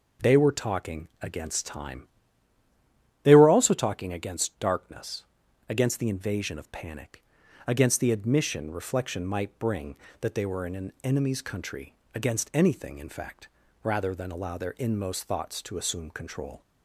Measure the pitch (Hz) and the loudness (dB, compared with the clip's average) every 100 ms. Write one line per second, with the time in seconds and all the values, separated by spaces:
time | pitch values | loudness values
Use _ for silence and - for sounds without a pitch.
0 | _ _ 117 139 147 139 113 92 - 80 | _ _ 4 6 6 2 -4 -4 -4 -10
1 | 80 _ 90 85 78 - - 76 71 62 | -12 _ -10 -8 -6 -8 -8 -10 -10 -12
2 | - _ _ _ _ _ _ _ _ _ | -16 _ _ _ _ _ _ _ _ _
3 | _ _ 143 147 151 208 - 202 110 101 | _ _ 10 12 12 8 4 0 0 -4
4 | 92 87 95 87 - _ 104 90 _ - | -8 -8 -8 -6 -6 _ -2 -2 _ -18
5 | - - _ _ _ _ - 113 123 - | -14 -14 _ _ _ _ -6 0 0 0
6 | 117 95 101 104 98 76 - - 85 73 | -4 -2 -4 -4 -4 -10 -12 -14 -12 -14
7 | - - _ _ _ - - 123 127 - | -16 -20 _ _ _ -10 -4 2 2 2
8 | 123 110 104 147 151 80 78 85 - 131 | 0 0 2 0 0 -6 -8 -10 -4 -4
9 | 127 98 90 101 101 _ 113 95 73 71 | -4 -6 -4 -4 -4 _ -4 -4 -8 -16
10 | - - 113 - 101 92 90 92 95 _ | -20 -8 -6 -4 -4 -4 -6 -8 -10 _
11 | 131 139 135 131 - 98 - 69 65 _ | -2 0 0 -4 -6 -10 -8 -12 -14 _
12 | _ 113 120 113 - 147 180 - 67 71 | _ -4 -2 -2 -2 2 2 2 -10 -12
13 | 73 - - - - _ _ _ 110 104 | -12 -10 -12 -14 -20 _ _ _ -2 -2
14 | 95 92 92 85 92 87 90 - 117 107 | -2 -6 -8 -8 -8 -6 -8 -4 -4 -2
15 | 95 92 - 92 80 - - 87 - 90 | -4 -8 -4 -6 -4 -10 -8 -6 -6 -6
16 | 78 - 82 - 69 - _ _ | -10 -12 -12 -10 -12 -14 _ _